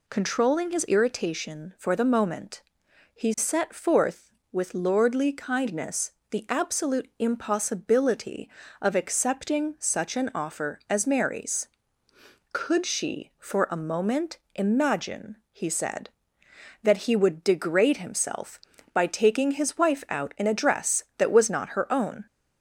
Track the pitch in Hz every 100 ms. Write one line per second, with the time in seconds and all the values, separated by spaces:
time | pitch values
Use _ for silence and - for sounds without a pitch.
0 | _ - 185 - 240 311 349 339 - 196
1 | 240 - 175 160 - 156 170 - - 180
2 | 254 233 196 143 - - _ _ _ _
3 | _ _ 226 220 - 320 - - - 277
4 | 147 - _ _ _ 185 185 185 180 196
5 | 240 254 285 277 - 254 262 160 - -
6 | - _ _ - - 262 349 - 302 262
7 | - _ 233 233 - 208 - 196 - 240
8 | 269 202 - - - - - - 196 190
9 | 175 - 254 269 - 294 302 302 - 170
10 | 165 254 262 175 151 - 147 147 - 202
11 | 233 269 175 - - - - _ _ _
12 | _ _ - _ _ - - 339 359 -
13 | 151 - - _ - 196 - 170 156 165
14 | 196 269 330 - _ - 202 240 294 196
15 | - - - 214 _ - 165 - 156 -
16 | - _ _ _ _ - - - 214 202
17 | - 220 185 160 - 175 175 175 254 285
18 | 185 - - - - - - - _ 180
19 | 175 - 220 220 277 277 294 - 330 277
20 | - 147 143 - 208 214 285 - - -
21 | - - 196 226 226 160 - - - 277
22 | 196 - - _ _ _